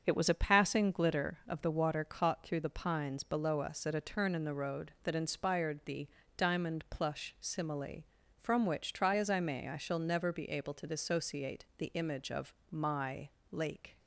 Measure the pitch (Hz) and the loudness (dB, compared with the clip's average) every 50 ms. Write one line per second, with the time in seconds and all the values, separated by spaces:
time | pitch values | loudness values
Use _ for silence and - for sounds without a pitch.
0 | _ - 160 - 165 - 170 - - - 202 202 202 - - 220 208 196 175 - | _ 4 4 4 4 2 4 2 4 6 8 6 6 6 4 4 4 4 4 4
1 | 170 165 160 147 139 156 170 - - - 165 156 - 165 156 160 160 160 160 156 | 4 4 4 2 0 -2 -4 -8 -8 -8 -6 -2 -2 0 2 2 2 2 2 0
2 | 151 - - - 180 165 - - - - 170 165 151 147 _ - - 180 165 156 | -4 -4 -2 2 2 2 2 0 -4 -4 -2 -2 -2 -2 _ -4 -2 -2 0 0
3 | 147 139 135 139 - _ - 151 151 156 156 147 - - 156 - - 156 156 156 | -2 -2 -4 -6 -4 _ -4 0 0 0 0 0 0 -4 -6 -4 -4 -2 -2 -2
4 | - - - 214 202 190 175 165 156 151 143 139 139 139 139 143 160 156 - _ | -4 -4 -2 0 0 2 0 0 0 -2 -2 -2 -2 -2 -4 -6 -8 -10 -14 _
5 | - 180 160 165 160 160 - - - 190 185 175 165 156 147 147 - - 139 135 | -4 -2 0 0 -2 -2 -4 -2 0 0 2 2 0 0 -2 -4 -6 -8 -6 -6
6 | 147 - - - _ _ _ - 185 175 180 175 175 160 160 160 - - - - | -8 -10 -14 -20 _ _ _ 0 2 2 2 2 0 0 -2 -4 -4 -8 -4 -2
7 | 170 151 151 - - - - - - - - - 170 156 151 143 139 - - - | 0 -2 -2 -4 -10 -12 -12 -10 -10 -6 -4 -4 -2 -2 -2 -4 -4 -6 -8 -12
8 | 156 _ _ _ _ _ _ _ - - 233 240 226 185 151 - - - - - | -14 _ _ _ _ _ _ _ 0 2 4 4 4 4 2 0 -2 -8 -2 2
9 | 202 185 202 208 208 196 196 185 175 160 135 127 - - - 147 - - 175 165 | 4 4 4 4 4 2 2 2 2 0 -2 -2 -4 -6 -6 -8 -4 -2 -2 0
10 | 165 165 170 170 175 175 170 - 151 - 156 147 - 151 147 - - 151 160 151 | 2 2 0 2 2 0 -2 -2 -6 -4 -4 -4 -4 -6 -8 -8 -6 -4 -4 -4
11 | - - 175 165 - - - 143 139 135 127 - - _ _ - 160 - - 165 | 0 0 0 0 0 -2 -4 -4 -4 -6 -6 -8 -14 _ _ -6 -6 -4 -2 -4
12 | 165 160 143 131 127 - 123 139 135 - - _ _ _ - 156 151 151 147 143 | -2 -2 -2 -4 -4 -4 -4 -4 -4 -6 -14 _ _ _ -4 -2 0 0 0 0
13 | 135 131 135 - 147 - _ _ _ _ - - 160 151 - - - - - _ | -2 -2 -4 -8 -10 -14 _ _ _ _ -4 -4 -2 -4 -4 -8 -18 -20 -20 _
14 | _ | _